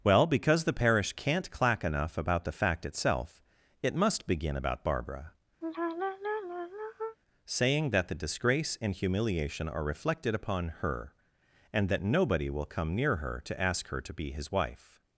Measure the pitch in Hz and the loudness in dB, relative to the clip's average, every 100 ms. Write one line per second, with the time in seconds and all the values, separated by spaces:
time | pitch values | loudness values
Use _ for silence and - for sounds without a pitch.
0 | 104 98 160 139 - 160 160 135 120 110 | 8 8 6 2 4 2 2 2 4 4
1 | 98 - - 170 - - 127 110 85 73 | 2 -4 -2 -2 -4 0 2 2 0 0
2 | 78 - 82 87 82 - 101 82 73 - | -2 -2 0 0 -2 0 0 0 -4 -2
3 | 139 69 60 - _ _ _ _ 127 151 | 0 0 -2 -12 _ _ _ _ -2 2
4 | 208 - - 87 80 69 65 62 82 65 | 2 0 0 0 2 0 -2 0 0 0
5 | 57 69 78 _ _ _ 330 330 339 330 | -2 -10 -12 _ _ _ -8 -4 -4 -2
6 | 392 381 403 427 359 349 349 403 427 453 | -6 -4 -6 -6 -6 -10 -10 -10 -12 -8
7 | 440 440 _ _ - - 123 147 151 101 | -10 -10 _ _ -10 -2 0 2 2 0
8 | 87 78 80 - 120 139 156 - 107 95 | 0 -6 -6 -2 0 0 -2 -4 -4 0
9 | 95 95 113 85 73 - 82 - 76 76 | 0 0 0 0 -2 -4 -4 -2 -4 -2
10 | 156 160 123 107 - 92 85 - 82 62 | -4 -2 -2 -2 -2 -2 -4 -4 -4 -4
11 | - _ _ _ _ _ _ 110 95 95 | -8 _ _ _ _ _ _ 0 2 2
12 | 98 156 160 82 71 71 73 - 80 95 | 2 2 4 2 2 -2 -4 -2 0 0
13 | 147 95 67 62 - - 92 90 - 67 | 0 0 -2 -8 -8 0 0 0 -4 -6
14 | - 78 71 69 69 95 65 64 - _ | -6 -6 -6 -6 -2 0 0 -4 -20 _
15 | _ | _